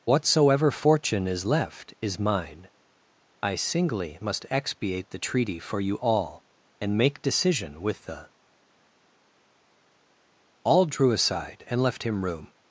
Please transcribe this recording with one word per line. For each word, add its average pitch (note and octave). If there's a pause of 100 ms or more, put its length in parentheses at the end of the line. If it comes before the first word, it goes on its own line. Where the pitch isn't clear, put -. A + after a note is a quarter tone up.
Whatsoever C#3+
fortune B2+
is F#2
left A#2+
is F#2+
mine: F2+ (720)
I G2+
singly G2+
must -
expiate G2+
the F#2
treaty G#2+
for -
you G2
all, A2 (380)
and G#2
make C3+
decision F#2+
with G2+
the.' D2+ (2250)
All E3
drew C#3
aside F2
and B2
left B2+
him G#2+
room. E2 (180)